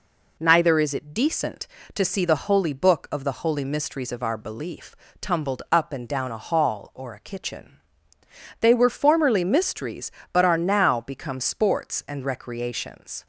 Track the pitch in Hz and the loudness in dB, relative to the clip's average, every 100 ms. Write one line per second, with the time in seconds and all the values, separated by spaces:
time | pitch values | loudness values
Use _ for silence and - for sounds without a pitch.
0 | _ _ _ _ 160 170 170 160 151 139 | _ _ _ _ 4 6 6 4 2 -2
1 | 147 160 285 - 123 - - - - - | -6 -2 -2 -2 -6 -8 -18 -18 -14 -4
2 | 185 - 170 147 - 202 170 135 185 165 | -2 0 2 2 2 2 2 2 2 2
3 | - 147 135 127 165 147 135 151 - 139 | -2 -4 -4 -2 -2 -2 -2 -4 -4 -8
4 | 123 120 117 110 113 110 165 151 - _ | -8 -4 -4 -4 -8 -8 -8 -10 -16 _
5 | - _ - 170 143 131 - 170 - 131 | -20 _ -4 -2 -2 -6 0 0 0 -8
6 | 120 139 127 110 - 165 139 104 - - | -4 -4 -4 -8 0 2 2 -2 -10 -12
7 | 131 98 - 196 - 71 - 135 _ _ | -12 -12 -12 -10 -10 -12 -16 _ _ _
8 | _ _ _ - - - 226 240 247 - | _ _ _ -20 -20 2 4 6 4 4
9 | 285 320 294 208 175 269 - - 123 85 | 4 4 4 2 2 2 0 -4 -8 -8
10 | - - - 180 180 165 175 202 170 123 | -12 -14 -2 2 2 2 2 2 2 0
11 | - 135 160 131 - - 208 127 - - | -4 -8 -6 -4 -4 0 0 0 -2 -8
12 | - 143 131 127 - 120 120 120 - - | -6 -6 -4 -6 -6 -6 -4 -6 -10 -14
13 | - - | -12 -12